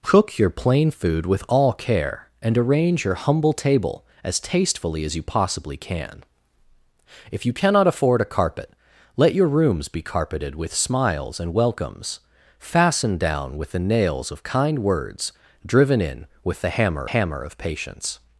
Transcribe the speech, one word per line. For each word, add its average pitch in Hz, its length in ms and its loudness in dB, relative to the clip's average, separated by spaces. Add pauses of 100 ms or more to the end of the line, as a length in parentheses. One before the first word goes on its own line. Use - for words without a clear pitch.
Cook - 340 4
your 101 120 4
plain 143 420 2
food 82 340 -2
with 95 220 0
all 131 260 4
care, - 560 -2 (120)
and 113 160 0
arrange 147 480 2
your 95 80 0
humble 151 400 2
table 139 500 0 (200)
as - 160 -4
tastefully 82 680 -2
as 76 100 -6
you 80 80 -4
possibly 90 540 -2
can. - 460 -8 (1080)
If - 140 -8
you 123 80 0
cannot 196 340 4
afford 127 320 4
a 107 120 -2
carpet, - 400 -2 (440)
let 156 200 4
your 185 120 4
rooms 139 400 2
be 85 140 -8
carpeted 73 540 -4
with 80 180 -6
smiles 90 680 -2
and 85 140 -4
welcomes, 87 680 -2 (400)
fastened 147 600 0
down 73 380 -4
with 78 140 -8
the 92 80 -4
nails 90 520 0
of - 120 -14
kind 143 360 -2
words 85 540 -4 (320)
driven 131 360 4
in 67 240 -4 (180)
with 87 180 -4
the 87 100 -2
hammer 82 360 0
hammer 90 340 -2
of - 160 -12
patience. - 640 -8 (200)